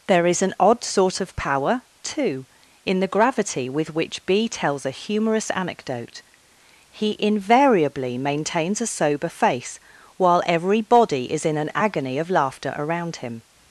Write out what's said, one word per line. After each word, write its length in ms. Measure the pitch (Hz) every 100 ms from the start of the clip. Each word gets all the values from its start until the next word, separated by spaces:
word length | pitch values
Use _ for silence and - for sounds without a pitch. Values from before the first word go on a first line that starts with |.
| -
There 180 | 180
is 160 | 175 175
an 140 | 170 -
odd 240 | 185 240
sort 380 | - - 185 -
of 140 | 190
power, 480 | - 156 139 147 240 _ _
too, 460 | - - 240 131 131 _ _ _ -
in 140 | 185
the 120 | 190
gravity 560 | 190 240 254 - 147 127
with 240 | 139 160
which 320 | 160 - -
B. 240 | - 196 226
tells 340 | - 160 143
a 60 | 131
humorous 600 | - - 214 220 220 -
anecdote. 720 | 190 175 - - 120 120 - _ _ _ _ _ _ _
He 260 | - 214 -
invariably 960 | 214 214 190 240 285 202 143 139 127 123
maintains 640 | 143 147 156 175 160 208
a 60 | 226
sober 420 | - 151 147 165
face 500 | - 220 127 - - - - - -
while 260 | 185 175
every 360 | - 170 185 220
body 500 | 220 240 226 135 123
is 140 | 156
in 120 | 165 151
an 140 | 151
agony 420 | - 214 165 135 131
of 140 | 165
laughter 420 | 180 135 - 139 139
around 400 | 147 170 170 -
him. 260 | 123 117 _ _ _